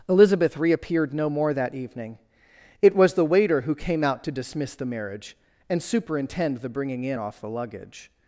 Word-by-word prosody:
Elizabeth 185 Hz, -4 st, +6 dB
reappeared 160 Hz, -1 st, 0 dB
no 150 Hz, 0 st, -1 dB
more 150 Hz, +1 st, 0 dB
that 135 Hz, -1 st, -3 dB
evening. 120 Hz, -3 st, -11 dB, 0.6 s
It 200 Hz, -1 st, +8 dB
was 190 Hz, -1 st, +6 dB
the 175 Hz, -3 st, +3 dB
waiter 185 Hz, -2 st, +4 dB
who 155 Hz, +4 st, -3 dB
came 160 Hz, +1 st, -3 dB
out 135 Hz, -3 st, 0 dB
to 160 Hz, -, -5 dB
dismiss 135 Hz, +1 st, -7 dB
the 140 Hz, -, -8 dB
marriage 105 Hz, -4 st, -9 dB, 0.3 s
and 175 Hz, -2 st, -1 dB
superintend 155 Hz, -, -2 dB
the 130 Hz, +2 st, -9 dB
bringing 130 Hz, -1 st, -6 dB
in 135 Hz, -1 st, -4 dB
off 105 Hz, -1 st, -9 dB
the 105 Hz, -, -10 dB
luggage. 120 Hz, 0 st, -11 dB
145 Hz, 180 wpm, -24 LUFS, 125-165 Hz, 0.6 s, It